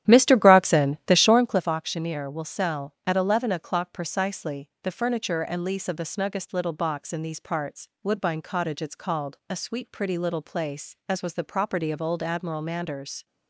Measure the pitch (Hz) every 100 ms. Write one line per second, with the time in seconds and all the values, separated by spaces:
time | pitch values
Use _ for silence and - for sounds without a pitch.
0 | - 247 - 254 196 190 - 156 139 147
1 | - 180 - 233 240 190 - 160 - 175
2 | 165 151 139 151 160 - 180 147 139 _
3 | - 185 185 220 240 175 - 175 180 -
4 | 165 - 190 196 160 143 139 _ 185 -
5 | 240 233 - 165 160 175 180 196 - 160
6 | 160 - 202 190 - 180 175 156 165 147
7 | - 160 160 156 - 160 143 - - _
8 | 190 208 180 160 - 185 165 147 151 -
9 | - 160 143 - _ 180 - 240 - -
10 | 196 175 175 165 - 180 156 143 - -
11 | - 190 180 - 156 196 202 180 156 151
12 | 160 170 165 170 175 156 160 170 175 139
13 | 139 - _ _